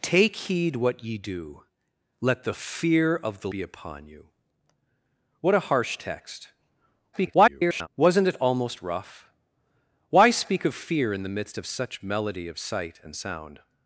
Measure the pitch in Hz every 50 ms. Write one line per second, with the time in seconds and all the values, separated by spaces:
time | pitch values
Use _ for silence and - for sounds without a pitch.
0 | - - 170 180 214 214 - - - - 185 175 170 165 139 117 120 123 123 101
1 | 110 113 113 104 90 104 92 87 80 76 71 - _ _ _ _ _ _ _ _
2 | _ _ _ _ 117 127 123 - - 113 - - - - - - - 170 160 160
3 | 160 160 165 165 - 113 101 95 - 98 98 98 90 82 - - - 85 76 71
4 | 73 76 76 76 73 _ _ _ _ _ _ _ _ _ _ _ _ _ _ _
5 | _ _ _ _ _ _ _ _ - 175 196 190 - - 147 127 113 - - -
6 | - - 82 76 _ - - - - - _ _ _ _ _ _ _ _ _ _
7 | _ _ _ - 190 - _ 180 202 233 214 - 175 175 - - 85 - _ -
8 | 143 175 175 202 190 185 - - 131 127 127 127 123 120 - - - 90 85 92
9 | 98 - - - - _ _ _ _ _ _ _ _ _ _ _ _ _ _ _
10 | _ _ - 180 214 240 233 - - - 196 180 - 160 - - - - 170 151
11 | 127 110 101 98 98 95 98 104 104 - - 110 98 - - - 127 - - -
12 | - 98 104 107 107 104 95 92 87 85 78 - - - 110 98 87 82 - -
13 | - 78 76 - - 101 90 80 78 73 71 - _ _ _ _ _